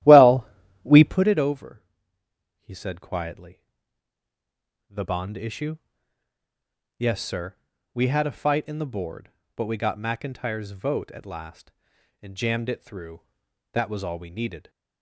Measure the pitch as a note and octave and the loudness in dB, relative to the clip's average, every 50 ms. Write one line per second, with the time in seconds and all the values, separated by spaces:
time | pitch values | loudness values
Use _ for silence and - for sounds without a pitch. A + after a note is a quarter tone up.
0 | - D3 D3 C#3+ C3 B2 B2+ C3 - - - _ _ _ _ _ _ - D3 D3 | 10 12 12 12 12 10 6 4 -4 -10 -20 _ _ _ _ _ _ 8 8 8
1 | D#3 - - F#3 F#3 G#3 G3+ D#3+ C#3 C#3+ D3 C#3 - - - A2 _ _ _ _ | 8 8 4 0 2 2 2 0 0 -2 -4 -8 -12 -20 -20 -20 _ _ _ _
2 | _ _ _ _ _ _ _ _ _ _ _ _ _ - F#2+ - - G2 F2 F2+ | _ _ _ _ _ _ _ _ _ _ _ _ _ -18 -18 -10 -10 -10 -10 -10
3 | - - F#2+ F2 E2 E2 - - F2 F2 F2 _ _ _ _ _ _ _ _ _ | -10 -6 -6 -6 -6 -6 -10 -14 -18 -20 -20 _ _ _ _ _ _ _ _ _
4 | _ _ _ _ _ _ _ _ _ _ _ _ _ _ _ _ _ _ G2+ G2+ | _ _ _ _ _ _ _ _ _ _ _ _ _ _ _ _ _ _ -8 -8
5 | F#2+ - F#2 F2+ F#2 G2 G#2+ F2+ G2+ A2 - - D3 D3+ D#3 D#3 _ _ _ _ | -4 -4 -4 -4 -4 -8 -10 -8 -10 -10 -8 -8 -8 -8 -8 -10 _ _ _ _
6 | _ _ _ _ _ _ _ _ _ _ _ _ _ _ _ _ _ _ _ _ | _ _ _ _ _ _ _ _ _ _ _ _ _ _ _ _ _ _ _ _
7 | A#2+ A#2 G#2+ - - - - F2+ F2 F#2 _ _ _ _ _ _ _ _ _ A#2+ | -2 -2 -2 -4 -8 -8 -8 -8 -8 -10 _ _ _ _ _ _ _ _ _ -2
8 | B2+ B2+ C#3+ D3+ D3 D3 C#3+ - - D3 D3 D#3 D3+ - D3+ D#3 D#3 C3+ A2 G2+ | -2 0 0 -2 -4 -4 -8 -4 -2 -2 -2 -2 -4 -6 -8 -8 -8 -8 -6 -8
9 | F2+ E2 - - - - _ _ _ _ _ - A2+ G#2+ A2+ G#2+ A#2 G#2+ - G2+ | -8 -8 -10 -14 -20 -20 _ _ _ _ _ -8 -6 -6 -4 -4 -4 -4 -4 -4
10 | G#2+ A2+ A#2 - - C#3 B2 - - A#2 A2 A2 G#2+ G2 G2+ F#2+ - C#3 D3 G#2+ | -6 -6 -6 -6 -8 -12 -12 -8 -8 -6 -6 -6 -8 -12 -14 -8 -6 -4 -4 -4
11 | - - - - - G2 F2 D#2+ D#2+ D#2+ - - - - _ _ _ _ _ _ | -6 -8 -16 -16 -14 -12 -12 -12 -12 -14 -18 -20 -20 -20 _ _ _ _ _ _
12 | _ _ _ _ - G2+ G2 F#2 A#2 A#2 A2+ A#2 A#2 A#2+ B2 - _ - G#2+ F#2 | _ _ _ _ -18 -16 -10 -4 -4 -2 -2 -2 -4 -6 -8 -8 _ -16 -14 -14
13 | E2+ E2 E2 D#2 _ _ _ _ _ _ _ _ _ _ _ A#2+ A2+ F#2+ G#2+ G2+ | -12 -14 -16 -18 _ _ _ _ _ _ _ _ _ _ _ -6 -4 -4 -6 -8
14 | F#2+ F2 E2+ E2+ F2 E2+ F2 G#2 A#2+ A2+ - D#2 _ - _ _ _ _ _ _ | -6 -8 -8 -8 -12 -12 -10 -8 -8 -8 -8 -14 _ -20 _ _ _ _ _ _